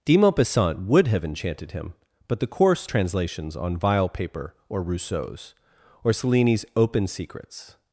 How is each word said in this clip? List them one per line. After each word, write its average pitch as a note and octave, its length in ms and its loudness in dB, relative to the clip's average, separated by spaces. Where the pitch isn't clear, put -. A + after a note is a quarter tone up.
De D3+ 120 6
Maupassant A#2+ 680 2
would D3 220 4
have G#2 160 0
enchanted D#2+ 480 -8
him D#2+ 220 -10
but A#2 80 -2
the B2 80 -2
coarse F#3 400 2
translations F2 720 -2
on F2 180 -4
vile G2 320 2
paper E2 460 -8
or F#2+ 140 -4
Rousseau's E2+ 720 -6
or A#2 100 2
Cellini's B2 500 2
open A2+ 300 2
secrets. - 680 -14